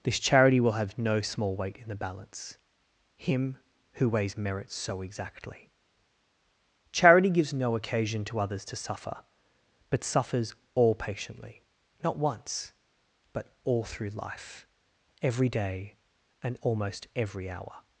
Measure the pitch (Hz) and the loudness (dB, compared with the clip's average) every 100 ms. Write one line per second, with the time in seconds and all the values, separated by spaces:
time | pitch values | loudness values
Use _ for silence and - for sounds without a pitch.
0 | - - - 135 131 127 117 110 101 - | -2 -2 4 8 8 6 4 2 -4 -2
1 | 113 107 101 - 101 95 98 - 110 101 | 0 0 0 -4 -2 -2 -6 -8 -12 -8
2 | 98 98 - - - - _ _ _ _ | -8 -10 -14 -16 -16 -18 _ _ _ _
3 | _ _ - 127 131 131 _ _ _ - | _ _ -2 0 -2 -6 _ _ _ 0
4 | 123 110 101 - 101 98 101 - - 95 | 2 2 0 -2 -2 -4 -6 -10 -6 -6
5 | 95 104 92 - - - - _ _ _ | -8 -8 -10 -10 -14 -14 -20 _ _ _
6 | _ _ _ _ _ _ _ _ _ - | _ _ _ _ _ _ _ _ _ 6
7 | 180 180 190 175 147 135 123 113 113 117 | 10 10 8 2 0 0 0 0 0 -2
8 | 107 110 104 113 101 98 - - - 104 | 0 -2 -4 -2 -2 -4 -8 -10 -8 -8
9 | - - - _ _ _ _ _ _ - | -8 -12 -16 _ _ _ _ _ _ -4
10 | - 139 123 127 113 - _ - 117 107 | 2 0 2 -2 -2 -8 _ 4 4 4
11 | - 101 - 117 113 - _ _ _ _ | -4 -8 -10 -12 -16 -18 _ _ _ _
12 | 165 - 147 104 - - - _ _ _ | -4 0 -2 -2 -8 -10 -10 _ _ _
13 | _ _ _ 110 - _ 139 120 107 - | _ _ _ -10 -10 _ -2 0 -2 -6
14 | 104 104 - - - - - _ _ _ | -8 -6 -10 -10 -14 -20 -20 _ _ _
15 | _ _ 143 120 127 117 98 92 104 _ | _ _ -2 2 0 2 -2 -6 -10 _
16 | _ _ _ _ 123 123 127 110 101 - | _ _ _ _ -8 -2 0 0 -2 -6
17 | - - 107 98 92 90 95 - _ _ | -8 -4 -4 -6 -8 -10 -12 -16 _ _